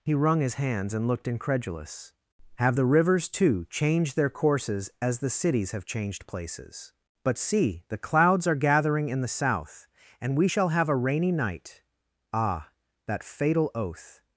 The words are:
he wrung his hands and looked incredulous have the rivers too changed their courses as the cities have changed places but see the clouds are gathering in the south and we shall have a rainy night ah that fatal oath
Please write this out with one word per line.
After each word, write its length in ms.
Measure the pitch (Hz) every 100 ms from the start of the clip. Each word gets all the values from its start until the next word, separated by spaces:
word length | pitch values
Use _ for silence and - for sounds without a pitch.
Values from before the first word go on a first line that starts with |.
he 100 | -
wrung 280 | 147 151 160
his 140 | 135
hands 380 | 123 139 107 98
and 140 | 110 117
looked 200 | 123 127
incredulous 840 | 117 - 131 113 82 76 - - _ _ _ -
have 220 | - 127 131
the 100 | 127
rivers 420 | 151 165 185 -
too 380 | - 190 98 82
changed 460 | - 151 165 160 156
their 140 | 139
courses 600 | - 151 143 - 101 95 _
as 180 | 123 120
the 120 | 135
cities 420 | - 175 127 95
have 120 | 107
changed 420 | - 117 101 98 -
places 680 | 95 85 - 50 - - _ _ _
but 140 | 131 120
see 460 | - 214 135 85 _
the 100 | 110
clouds 480 | - 156 175 190 175
are 80 |
gathering 540 | 147 143 147 151 151 151
in 120 | 135
the 80 | 123
south 580 | - 135 98 76 - _ _ - _
and 160 | 120 139
we 120 | 185
shall 220 | - 185
have 200 | 165 156
a 80 | 135
rainy 360 | 127 147 180
night 500 | 165 110 85 - - _ _ _ _ _
ah 380 | 110 110 85 76 _ _ _ -
that 180 | 104
fatal 460 | - - 147 165 156
oath 460 | 117 95 80 - - _